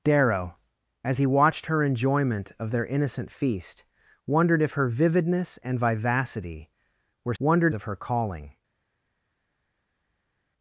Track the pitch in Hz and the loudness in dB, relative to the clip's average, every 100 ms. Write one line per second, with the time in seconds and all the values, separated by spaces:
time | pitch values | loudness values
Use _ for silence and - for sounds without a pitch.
0 | 151 147 127 98 90 - _ _ _ _ | 4 4 4 2 -4 -12 _ _ _ _
1 | 123 127 135 135 151 - - 156 143 123 | -4 0 2 6 4 2 -4 0 0 0
2 | 131 139 135 107 95 - 113 120 98 143 | 0 2 0 -2 -6 -8 -4 -4 -2 -2
3 | 143 - 107 - 139 101 - - _ _ | -2 -4 -8 -4 -2 -2 -8 -18 _ _
4 | _ _ - 151 170 165 151 147 131 117 | _ _ -2 2 4 2 0 0 -2 2
5 | 165 170 170 175 180 - 127 123 120 110 | 2 2 0 -2 -4 -10 -6 0 0 0
6 | 120 123 127 113 87 78 78 _ _ _ | 0 0 -2 -6 -8 -12 -16 _ _ _
7 | _ _ 120 113 139 170 165 110 - 98 | _ _ -6 -2 2 4 2 0 -6 -8
8 | - 120 110 82 76 _ _ _ _ _ | -4 -2 -2 -6 -12 _ _ _ _ _
9 | _ _ _ _ _ _ _ _ _ _ | _ _ _ _ _ _ _ _ _ _
10 | _ _ _ _ _ _ | _ _ _ _ _ _